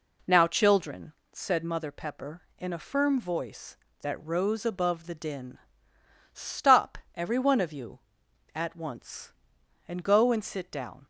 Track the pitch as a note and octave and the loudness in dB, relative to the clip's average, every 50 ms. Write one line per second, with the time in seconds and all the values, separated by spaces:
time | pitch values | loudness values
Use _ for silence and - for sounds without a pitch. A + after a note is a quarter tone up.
0 | _ _ _ _ _ - F3+ F3 E3+ E3+ - - G#3+ G#3 G3+ F#3+ - D#3+ B2+ F#2 | _ _ _ _ _ 4 6 6 6 4 4 4 6 6 6 6 2 -4 -10 -10
1 | E3 D#3 _ _ _ _ _ - - - F3+ E3 E3 E3 E3 E3 D#3+ D3 - - | -12 -14 _ _ _ _ _ -14 -4 -2 -2 -2 0 -2 -2 -2 -4 -6 -10 -8
2 | - D3+ - - C#3 C#3+ D#3+ F3 _ _ _ _ F3+ F3+ F3+ D#3+ - - - C#4 | -10 -10 -8 -8 -10 -10 -10 -12 _ _ _ _ -6 -6 -6 -6 -8 -4 -2 0
3 | C#4+ D4 C#4 B3+ F3+ F3+ F3 D#3+ C3 A2 - - - - - _ _ _ _ _ | 2 2 2 0 0 -2 -2 -2 -2 -6 -10 -16 -18 -18 -20 _ _ _ _ _
4 | - C#3+ - - C#3+ D#3 E3 F3 F#3+ G#3 A3 G#3+ - A#3 G3 F3 F3+ F3 F3 E3 | -6 -6 -6 -6 -6 -4 -2 0 0 0 -2 0 -2 -4 -2 0 0 0 0 -2
5 | E3 E3 E3+ D#3 - D#3 C#3+ C3+ B2+ B2+ B2 - _ _ _ _ _ _ _ _ | -6 -10 -10 -6 -6 -6 -6 -6 -8 -12 -14 -18 _ _ _ _ _ _ _ _
6 | _ _ _ _ _ _ _ - - - - - - C#4 C4 G3+ - - - - | _ _ _ _ _ _ _ -14 -14 -12 -12 0 6 6 6 6 6 0 -12 -18
7 | _ _ _ - E3+ F3+ A#3 C4 B3 C#4 C4+ A#3+ F#3 C#3+ D3+ C#3 B2 F#2+ - - | _ _ _ -8 -4 -2 -2 2 2 2 2 2 0 -2 -4 -8 -8 -10 -12 -16
8 | _ _ _ _ _ _ _ _ _ _ _ D#3 E3+ D#3+ - E3+ D#3+ D3 A#2+ - | _ _ _ _ _ _ _ _ _ _ _ -6 -6 -6 -6 -6 -6 -6 -6 -8
9 | - - - - - - _ _ _ _ _ _ _ _ _ _ _ - F3 F3+ | -12 -16 -16 -16 -16 -18 _ _ _ _ _ _ _ _ _ _ _ -8 -8 -6
10 | E3+ G3 G3+ G#3+ A#3 B3 A#3 A3 - - - G3 E3+ _ - C#3+ B2 G#2 - - | 2 4 6 6 6 4 2 0 -2 -6 -8 -8 -8 _ -6 -6 -6 -6 -10 -16
11 | - | -20